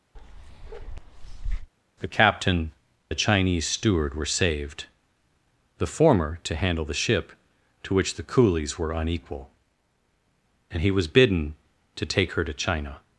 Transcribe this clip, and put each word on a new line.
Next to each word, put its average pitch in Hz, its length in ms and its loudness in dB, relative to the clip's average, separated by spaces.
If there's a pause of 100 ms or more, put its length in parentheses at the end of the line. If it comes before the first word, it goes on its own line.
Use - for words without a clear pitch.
(2000)
The - 80 -6
captain 92 600 4 (380)
a 78 60 -4
Chinese 92 520 2
steward 78 480 0
were 78 100 -6
saved; 76 600 -4 (960)
the 90 120 -2
former 87 540 4
to - 100 -4
handle 82 300 0
the 76 160 -6
ship, - 320 0 (500)
to - 100 -4
which 95 220 2
the - 80 -10
coolies 82 560 2
were 80 140 -4
unequal, 80 580 -6 (1200)
and 82 120 -2
he 98 100 2
was 92 160 0
bidden 87 480 4 (400)
to - 80 -6
take 92 300 0
her 85 100 0
to 78 80 -8
China. 76 480 -4 (180)